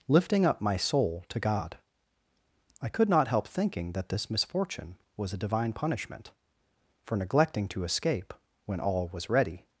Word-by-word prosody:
Lifting 180 +6 +5
up - - +2
my 105 -2 +1
soul 85 -1 +1
to 115 - -4
God 110 -2 -1 1.0
I - - -4
could 225 -1 +3
not 155 -7 +6
help 110 -4 +1
thinking 180 - -2
that 95 +1 -6
this 105 +5 -3
misfortune 110 - -2 0.2
was 100 -2 -5
a - - -4
Divine 110 +3 -1
punishment 100 - -5 0.7
for 115 - -2
neglecting 105 - +2
to 95 - -5
escape 85 -1 -1 0.3
when 100 -4 -4
all 90 -1 -1
was 85 -1 -7
ready. - - +2
105 Hz, 160 wpm, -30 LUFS, 95-140 Hz, 1.0 s, not